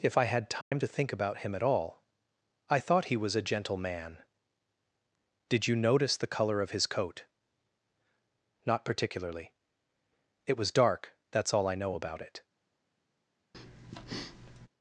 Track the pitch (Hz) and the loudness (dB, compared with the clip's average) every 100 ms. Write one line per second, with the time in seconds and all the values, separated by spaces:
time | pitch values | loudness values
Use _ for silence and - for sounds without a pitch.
0 | 123 - 117 120 110 - - 143 123 - | 4 4 4 0 -2 -8 -4 -2 -2 -2
1 | 139 98 101 104 104 95 123 113 82 - | -2 0 -2 -2 -6 0 2 2 0 -8
2 | _ _ _ _ _ _ _ 139 - 180 | _ _ _ _ _ _ _ 0 4 2
3 | - 117 104 107 98 107 101 95 92 87 | 4 0 2 0 0 -2 -2 -4 -2 -6
4 | 82 82 - _ _ _ _ _ _ _ | -8 -14 -20 _ _ _ _ _ _ _
5 | _ _ _ _ _ 120 117 117 113 139 | _ _ _ _ _ 0 2 2 4 4
6 | 135 - 117 - 107 104 95 101 - - | 2 -2 -4 -2 0 0 -2 -2 -2 -2
7 | 90 - - _ _ _ _ _ _ _ | -4 -8 -20 _ _ _ _ _ _ _
8 | _ _ _ _ _ _ - 117 - 113 | _ _ _ _ _ _ -2 0 0 -2
9 | 110 104 90 85 80 _ _ _ _ _ | -2 -4 -6 -8 -12 _ _ _ _ _
10 | _ _ _ _ - 120 101 - 117 90 | _ _ _ _ -4 -2 2 6 6 4
11 | - _ _ 113 - 107 95 92 98 87 | -6 _ _ 0 2 2 2 0 -2 -2
12 | 82 80 - - _ _ _ _ _ _ | -6 -8 -12 -16 _ _ _ _ _ _
13 | _ _ _ _ _ - - - - - | _ _ _ _ _ -20 -20 -20 -18 -16
14 | - - - - - - - _ | -10 -10 -10 -16 -20 -20 -20 _